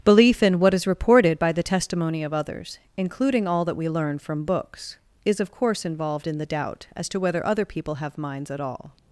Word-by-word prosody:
Belief 225 +3 +8
in 190 -4 +5
what 190 +1 +6
is 185 -1 0
reported 185 -3 +5
by 165 0 +2
the 170 +1 -1
testimony 170 -3 -2
of 150 - -6
others, 150 -1 -6 0.2
including 225 +5 0
all 175 0 0
that 170 - -2
we 165 0 -3
learn 155 -3 -2
from 150 +1 -6
books, 185 - -4 0.3
is 210 0 +2
of 195 - -6
course 225 -6 -1
involved 155 -2 -5
in 155 -2 -4
the 155 - -5
doubt 150 -1 -6
as 170 -1 -6
to 195 - -4
whether 175 -3 -1
other 215 0 +1
people 155 -4 -7
have 150 0 -8
minds 145 -1 -8
at 140 +1 -8
all. 130 -4 -8
170 Hz, 215 wpm, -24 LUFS, 155-190 Hz, 0.3 s, Belief